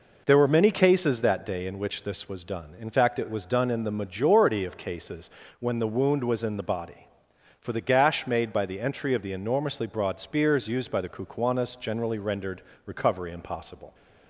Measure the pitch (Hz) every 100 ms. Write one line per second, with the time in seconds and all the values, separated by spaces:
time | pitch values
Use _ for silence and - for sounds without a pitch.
0 | _ _ - 143 143 156 208 - 185 180
1 | 160 120 117 95 107 90 92 98 101 -
2 | 104 95 - 95 87 92 78 90 113 135
3 | 120 - 110 110 - 123 127 117 110 104
4 | 98 92 143 214 180 107 92 - - 85
5 | - 85 - - - _ 120 120 113 113
6 | 139 147 120 113 110 104 92 90 85 -
7 | - _ _ _ _ _ - 113 - 127
8 | 147 - - 117 117 107 98 95 123 -
9 | 143 123 95 95 104 131 147 - 113 110
10 | 98 92 - 151 151 143 107 127 117 101
11 | 90 - 95 - 123 127 120 - - 110
12 | 117 110 101 101 95 90 - - - -
13 | 123 92 87 85 - 82 - 87 - _
14 | _ _